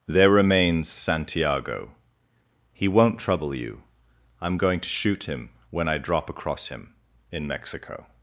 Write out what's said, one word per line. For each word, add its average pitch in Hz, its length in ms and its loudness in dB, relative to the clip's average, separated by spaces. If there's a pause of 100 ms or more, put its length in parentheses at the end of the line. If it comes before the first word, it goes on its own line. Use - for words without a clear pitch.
There 95 240 6
remains 92 580 4
Santiago. 73 1000 -4 (800)
He 98 140 -2
won't 110 320 4
trouble 78 340 -2
you. 58 280 -8 (600)
I'm 90 160 -2
going 92 220 2
to - 100 -8
shoot - 360 -4
him 62 240 -8 (200)
when 82 180 -2
I 78 120 0
drop 80 300 -2
across - 380 -6
him 60 220 -12 (420)
in 76 160 -6
Mexico." - 640 -10 (140)